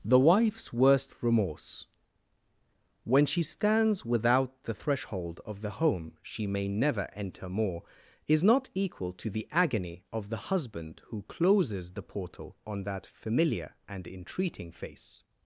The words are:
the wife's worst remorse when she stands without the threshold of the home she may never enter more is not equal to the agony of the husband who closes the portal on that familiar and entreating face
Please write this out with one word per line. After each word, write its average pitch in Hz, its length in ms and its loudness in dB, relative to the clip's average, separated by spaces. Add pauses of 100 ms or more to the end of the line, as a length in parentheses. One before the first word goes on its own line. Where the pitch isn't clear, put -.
the 123 160 6
wife's 202 540 4
worst 131 480 4
remorse 110 640 0 (1160)
when 139 240 4
she 175 160 0
stands 214 600 0
without 120 600 0
the 113 100 -4
threshold 92 720 -4
of 101 160 -8
the 104 100 -4
home 92 520 -2
she - 240 -4
may 98 200 0
never 107 460 0
enter 95 340 -6
more 92 360 -2 (420)
is 156 180 2
not 247 300 4
equal 180 400 -4
to - 160 -6
the 104 220 -4
agony 104 600 -2
of 104 200 -6
the 107 180 -8
husband 101 580 -4
who 107 200 -6
closes 131 640 0
the 92 100 -8
portal - 540 -10 (100)
on 101 180 -4
that 98 220 -6
familiar 117 680 -2 (120)
and 95 200 -8
entreating 92 640 -6
face - 500 -8 (240)